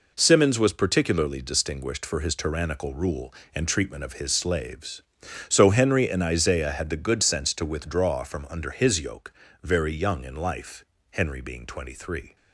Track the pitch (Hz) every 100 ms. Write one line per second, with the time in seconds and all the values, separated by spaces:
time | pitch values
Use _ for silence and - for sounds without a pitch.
0 | _ - - 165 143 117 107 - 95 -
1 | 143 90 73 67 64 67 - 69 65 -
2 | - 82 80 - 78 80 85 71 73 69
3 | 90 69 65 - - - 82 - 98 73
4 | 67 - 71 - 90 85 62 62 - -
5 | _ _ - - - - 98 107 135 131
6 | 123 92 85 85 98 87 73 76 78 80
7 | 76 113 - 78 69 - 80 76 78 87
8 | 90 65 64 76 71 82 69 - 131 90
9 | 64 57 - _ - _ 73 87 78 78
10 | 98 76 65 69 87 64 - - _ _
11 | _ - 80 65 64 62 62 - 65 64
12 | - 80 - _ _